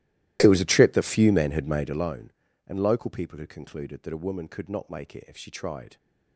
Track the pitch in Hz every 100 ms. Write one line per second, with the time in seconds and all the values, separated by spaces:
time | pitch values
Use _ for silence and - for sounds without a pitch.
0 | _ _ _ - 107 92 92 - 120 -
1 | - - 110 95 73 76 71 73 69 73
2 | 85 64 - _ _ _ - 95 101 117
3 | 87 - 85 73 78 82 71 78 71 71
4 | 82 80 90 95 80 - 87 101 - 78
5 | 73 - - - - - 92 71 55 -
6 | _ _ _